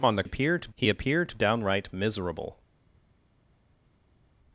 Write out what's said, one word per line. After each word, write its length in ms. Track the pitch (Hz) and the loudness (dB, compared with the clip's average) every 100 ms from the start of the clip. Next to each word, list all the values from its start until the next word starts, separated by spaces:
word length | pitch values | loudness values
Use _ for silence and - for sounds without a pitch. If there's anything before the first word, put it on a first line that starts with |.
On 120 | 123 | 4
the 80 | 101 | 2
appeared, 460 | - - 139 170 - | -2 -2 -2 -2 -6
he 140 | - 117 | 0 0
appeared 460 | 98 135 156 175 - | 2 0 0 -2 0
downright 540 | 104 117 101 98 - | 2 2 2 0 -2
miserable. 640 | 92 107 101 87 82 - - _ _ _ _ _ _ _ _ _ _ _ _ _ _ _ _ _ _ _ | -4 -2 -2 -4 -6 -10 -12 _ _ _ _ _ _ _ _ _ _ _ _ _ _ _ _ _ _ _